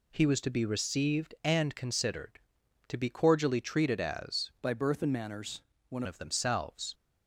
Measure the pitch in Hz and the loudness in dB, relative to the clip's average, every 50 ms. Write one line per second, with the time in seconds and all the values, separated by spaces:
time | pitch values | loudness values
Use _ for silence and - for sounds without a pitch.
0 | _ _ - - 160 147 139 - - 135 127 120 117 104 107 - - - - 139 | _ _ 0 2 4 4 4 2 -2 -2 0 0 0 0 0 -2 -2 -2 0 0
1 | 139 147 147 151 160 - - _ - 151 160 165 151 143 - - 127 123 - - | 0 0 0 -2 -4 -6 -14 _ 0 0 2 2 2 0 -2 -4 -6 -4 -2 0
2 | - 110 95 78 76 - _ - _ _ _ _ _ _ _ _ _ _ - 123 | -2 -2 -2 -4 -10 -12 _ -20 _ _ _ _ _ _ _ _ _ _ -4 -2
3 | 127 123 _ - - 160 160 151 147 143 123 120 - - - 156 156 139 117 95 | -2 -4 _ 6 6 8 8 8 4 0 0 0 -2 -2 0 0 2 2 2 0
4 | 85 76 - - - - - - - - _ _ - 127 117 113 135 139 147 139 | 0 -2 -2 -6 -8 -6 -6 -6 -6 -6 _ _ -4 -4 -2 0 0 0 0 2
5 | 165 147 135 120 110 107 104 104 104 - - - _ _ _ _ _ _ 131 127 | 2 0 0 0 -2 -6 -8 -8 -8 -10 -10 -12 _ _ _ _ _ _ -6 -6
6 | 123 95 - - 87 80 - - - 123 117 98 73 - _ - - - - _ | -6 -6 -6 -10 -8 -4 -4 -2 0 2 0 0 -2 -4 _ -10 -10 -10 -10 _
7 | _ _ _ _ _ | _ _ _ _ _